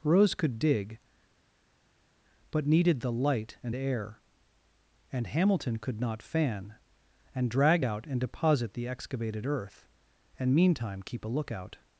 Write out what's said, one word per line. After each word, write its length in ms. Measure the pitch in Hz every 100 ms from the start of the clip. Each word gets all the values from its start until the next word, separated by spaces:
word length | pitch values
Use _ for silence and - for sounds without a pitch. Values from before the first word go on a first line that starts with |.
Rose 300 | 147 180 208
could 240 | - 151 113
dig, 420 | 156 117 101 113 _ _ _ _ _ _ _ _ _ _ _ _ _ _ _
but 140 | 151 143
needed 340 | 160 175 139
the 120 | 123
light 460 | 117 143 127 110 -
and 100 | 120
air; 480 | 123 135 123 101 110 _ _ _ _ _ _ _ _ _
and 160 | 131 104
Hamilton 480 | 127 196 190 - 113
could 240 | - 110
not 240 | 120 110
fan, 500 | - 160 143 104 95 107 _ _ _ _ _ 131
and 160 | 123
drag 340 | 120 143 170
out 240 | 123 107 151
and 100 | 127
deposit 580 | 123 - 160 139 117 -
the 120 | 120
excavated 580 | 127 - 117 113 107 120
earth, 420 | 143 98 - _ _ _ _ _ -
and 160 | 127 143
meantime 460 | 185 147 113 98
keep 240 | - 117 110
a 40 |
lookout. 460 | 131 143 101 92 - _